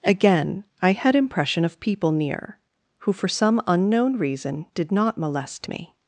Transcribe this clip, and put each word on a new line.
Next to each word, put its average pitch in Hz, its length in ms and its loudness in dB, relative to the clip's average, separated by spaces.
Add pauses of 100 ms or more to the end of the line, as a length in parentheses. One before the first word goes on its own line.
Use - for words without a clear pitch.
Again 185 600 2 (180)
I 185 120 4
had 262 220 2
impression 185 480 0
of 170 160 -2
people 196 320 0
near, 156 460 -4 (420)
who 208 140 -2
for 185 140 -4
some 214 400 2
unknown 220 500 2
reason 143 560 -4
did 165 180 -4
not 196 260 0
molest 143 520 -6
me. - 260 -10 (140)